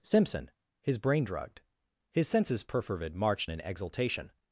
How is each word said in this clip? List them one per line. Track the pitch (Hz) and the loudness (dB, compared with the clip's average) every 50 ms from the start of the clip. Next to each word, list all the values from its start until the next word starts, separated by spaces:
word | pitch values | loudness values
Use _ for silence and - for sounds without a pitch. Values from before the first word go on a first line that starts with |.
Simpson, | - - - 220 196 - - 78 64 - _ _ _ _ _ _ | 2 6 6 6 6 4 0 -4 -6 -10 _ _ _ _ _ _
his | _ 143 131 | _ -2 -2
brain | 110 - 131 143 156 135 | 0 2 2 2 2 2
drugged, | 98 90 73 - - _ - _ _ _ _ _ _ _ _ _ _ | 0 -4 -6 -6 -10 _ -20 _ _ _ _ _ _ _ _ _ _
his | _ 165 156 | _ 0 2
senses | - - 226 208 - 131 110 - | 4 4 2 2 2 0 -2 -2
perfervid | - - 127 110 - 101 82 82 80 80 | -2 -4 -4 -2 -2 -4 -4 -4 -6 -4
marched | 92 104 107 101 - - - | 0 0 0 2 0 -2 -6
in | 82 80 | -4 -8
exultation. | 80 92 95 - 101 85 - - 127 120 - 107 - - _ _ _ _ | -6 -8 -6 -6 -6 -6 -2 -2 -2 -2 -2 -6 -8 -14 _ _ _ _